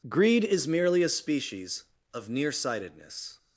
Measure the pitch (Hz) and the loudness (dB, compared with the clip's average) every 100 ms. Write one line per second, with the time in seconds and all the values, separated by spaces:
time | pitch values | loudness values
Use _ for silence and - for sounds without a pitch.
0 | 123 131 214 233 208 190 143 165 175 180 | 0 4 6 6 4 0 2 2 2 4
1 | 165 - - 147 - 98 92 - _ _ | 2 0 -2 -4 -4 -10 -10 -12 _ _
2 | _ 120 107 123 147 - 135 113 92 76 | _ -12 -6 -4 -2 -2 -4 -4 -8 -16
3 | 76 - - - _ | -16 -14 -14 -18 _